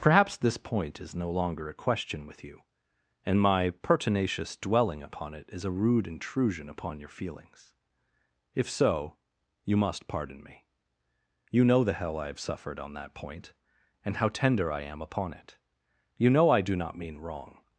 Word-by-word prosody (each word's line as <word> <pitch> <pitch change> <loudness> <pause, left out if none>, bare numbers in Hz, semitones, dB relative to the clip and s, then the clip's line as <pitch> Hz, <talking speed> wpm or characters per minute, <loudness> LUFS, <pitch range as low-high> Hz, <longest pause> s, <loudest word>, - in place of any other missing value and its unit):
Perhaps 200 +6 +7
this 120 -1 +1
point 95 - -4
is - - -12
no 85 0 -4
longer 85 -3 -2
a 75 - -11
question 75 -2 -2
with 75 0 -18
you, 70 0 -16 0.6
and 95 +1 +3
my 95 -2 +5
pertinacious 100 - +1
dwelling 105 -8 +1
upon 75 +1 -10
it 75 - -15
is 90 - -10
a 100 - -2
rude 110 +3 +2
intrusion 85 - -2
upon 75 +1 -9
your 75 - -14
feelings. - - -13 0.8
If - - 0
so, - - +1 0.5
you 105 0 +2
must 100 -3 0
pardon 70 -1 -7
me. 75 - -22 0.9
You 120 +2 +6
know 125 +1 +7
the - - +1
hell 80 -4 -5
I 80 - -4
have 70 - -9
suffered - - -7
on 75 +2 -10
that - - -11
point, - - -13 0.5
and - - -4
how 110 - +3
tender 115 - +2
I 75 -1 -4
am 75 +2 -9
upon 80 - -5
it. - - -22 0.6
You 120 +2 +5
know 160 +5 +8
I 100 - +7
do 95 -1 -1
not 85 -1 -5
mean 80 -3 -9
wrong. 80 -3 -11
90 Hz, 180 wpm, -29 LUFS, 75-110 Hz, 0.9 s, know